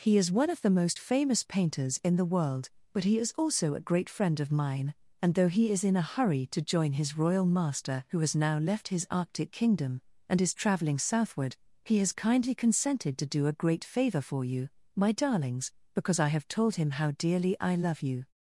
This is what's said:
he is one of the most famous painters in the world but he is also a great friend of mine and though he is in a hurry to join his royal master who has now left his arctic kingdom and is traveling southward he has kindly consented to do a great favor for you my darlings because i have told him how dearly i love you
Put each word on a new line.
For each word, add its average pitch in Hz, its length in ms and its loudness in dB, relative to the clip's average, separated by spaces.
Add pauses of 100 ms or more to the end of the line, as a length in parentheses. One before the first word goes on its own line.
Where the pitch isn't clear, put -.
he 208 160 4
is 180 140 4
one 262 180 2
of 339 140 -6
the 190 120 4
most 175 240 2
famous 262 460 0
painters 147 640 -2
in 175 100 4
the 175 160 0
world 139 380 -2 (240)
but 180 100 0
he 214 140 4
is 226 180 -2
also 294 380 0
a 143 80 -6
great 175 260 0
friend 165 320 0
of 143 100 -2
mine 143 440 -2 (280)
and 175 120 2
though 180 160 4
he 208 240 2
is 190 100 -2
in 190 140 2
a 160 120 0
hurry 151 420 0
to 160 100 -4
join 156 320 0
his 147 240 -2
royal 180 280 2
master 147 600 -2
who 175 120 -2
has 156 140 0
now 151 240 2
left 180 300 -2
his 180 240 -4
arctic 175 400 -4
kingdom 151 480 0 (300)
and 180 100 2
is 180 140 0
traveling 160 460 0
southward 202 580 -2 (260)
he 214 140 2
has 196 260 -2
kindly 240 320 2
consented 233 640 0
to 147 80 -4
do 143 200 0
a 151 140 -2
great 165 240 0
favor 240 380 -2
for 135 240 -4
you 127 240 -4 (260)
my 202 160 2
darlings 156 600 -2 (200)
because - 240 0
i 151 120 2
have 151 180 -2
told 220 280 0
him 151 160 0
how 147 200 -2
dearly 180 480 0
i 180 160 0
love 175 260 -2
you 131 220 -4 (200)